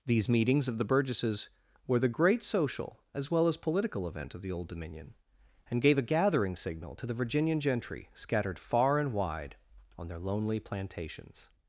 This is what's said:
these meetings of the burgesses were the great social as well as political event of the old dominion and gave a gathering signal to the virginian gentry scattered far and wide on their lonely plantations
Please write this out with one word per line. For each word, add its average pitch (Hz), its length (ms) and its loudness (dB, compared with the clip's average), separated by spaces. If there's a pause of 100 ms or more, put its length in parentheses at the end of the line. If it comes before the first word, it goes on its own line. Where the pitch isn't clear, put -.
these 117 220 2
meetings 123 400 4
of 113 120 -4
the 110 60 2
burgesses 123 640 0 (360)
were 123 140 2
the 127 80 4
great 175 340 4
social - 720 -2
as 143 180 -6
well 165 160 4
as 160 120 2
political 160 500 -2
event 73 260 -6
of 90 60 -10
the 95 100 -6
old 87 180 -4
dominion 80 460 -10 (560)
and 120 120 2
gave 143 160 6
a 135 40 2
gathering 151 540 2
signal 82 400 -8
to - 100 -8
the 117 80 -4
virginian 147 460 0
gentry 123 540 -2
scattered 101 440 -2
far 131 400 2
and 143 140 -2
wide 80 440 -4 (420)
on 82 80 -8
their 85 120 -8
lonely 107 400 0
plantations - 920 -8 (180)